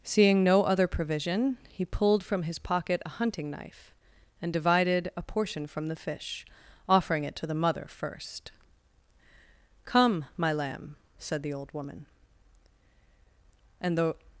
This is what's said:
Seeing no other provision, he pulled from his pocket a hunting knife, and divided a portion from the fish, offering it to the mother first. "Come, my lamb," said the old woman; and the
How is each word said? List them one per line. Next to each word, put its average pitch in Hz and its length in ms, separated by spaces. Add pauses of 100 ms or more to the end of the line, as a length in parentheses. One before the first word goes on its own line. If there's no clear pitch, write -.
Seeing 196 400
no 185 200
other 185 240
provision, 175 680 (120)
he - 160
pulled 208 380
from 185 200
his 165 160
pocket 180 460
a 165 100
hunting 208 360
knife, - 400 (500)
and 170 100
divided 175 640
a 175 60
portion 165 460
from 156 200
the 160 80
fish, - 500 (440)
offering 175 340
it 143 120
to - 120
the 156 60
mother 156 340
first. - 640 (1300)
"Come, 226 400 (100)
my 165 160
lamb," 147 440 (240)
said 147 240
the 147 100
old 139 200
woman; 143 340 (1700)
and 175 160
the 165 200 (240)